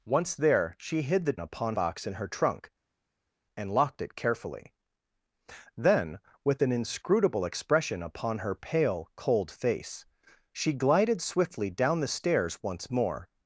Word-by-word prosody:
Once 175 +1 +2
there, 140 - +3
she 160 -1 -2
hid 180 +6 +1
the 140 -4 0
upon 110 -2 -5
box 85 -6 -2
in - - -4
her - - -6
trunk, - - -1 0.9
and 105 -2 -7
locked 140 +7 +2
it - - -9
carefully. 115 -1 -4 1.0
Then, 80 +2 +3 0.3
with 140 -1 +2
an 130 - +3
inscrutable 150 - +1
expression 115 - 0
upon 110 +7 -5
her 95 -3 -3
pale, 160 +11 0
cold - - 0
face, - - -3 0.5
she 155 - 0
glided 165 - +3
swiftly 165 - -1
down 130 - +1
the 140 - -1
stairs 120 - 0
once 95 +3 -6
more. 125 -1 -1
130 Hz, 145 wpm, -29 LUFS, 100-160 Hz, 1.0 s, there